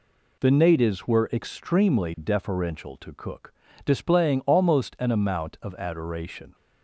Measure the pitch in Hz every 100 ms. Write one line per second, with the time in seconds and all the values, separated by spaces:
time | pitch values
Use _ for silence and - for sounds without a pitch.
0 | _ _ _ _ 131 139 170 160 117 98
1 | - 113 113 117 - - - 175 208 123
2 | 85 82 78 104 - 92 87 80 76 67
3 | - 76 90 71 - _ _ - - 135
4 | - 175 160 135 - 170 180 147 120 -
5 | 127 110 101 90 80 - 104 90 90 82
6 | 82 85 82 - 73 _ _ _